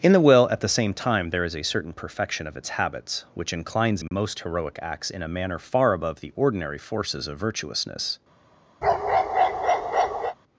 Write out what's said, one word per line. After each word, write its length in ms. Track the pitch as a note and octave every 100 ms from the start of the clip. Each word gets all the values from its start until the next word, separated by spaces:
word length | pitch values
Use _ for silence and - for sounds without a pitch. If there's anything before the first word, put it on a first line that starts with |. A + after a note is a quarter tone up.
In 100 | F3
the 80 | F#3+
will 280 | D3 B2+ B2
at 120 | G#2+
the 60 | G#2
same 280 | - G#2+
time 340 | F#2 B2+ A2 E2+
there 140 | F2+
is 120 | E2+
a 80 | D#2+
certain 300 | D2+ A2 D#2+
perfection 540 | - - - G2+ - D2+
of 100 | C#2+
its 120 | -
habits, 560 | - F2+ C2 - - -
which 180 | - F2
inclines 480 | E2+ D#2+ A2 A2+ G2
most 360 | D#2+ F#2 G#2 -
heroic 400 | F2 E2+ D2+ -
acts 300 | E2 D#2 -
in 120 | F#2+
a 60 | D#2+
manner 300 | F2+ F#2 E2+
far 340 | - B2+ C3
above 280 | F2+ E2 D#2
the 100 | D2 -
ordinary 420 | C#3 G2+ D2+ D2
forces 480 | - A2 - C#2+ C#2+
of 100 | D2
virtuousness. 840 | G#2+ - D2 A1 G#1 - - - _ _ _ _ _ _ - - - - - - - - - - - - - - - - _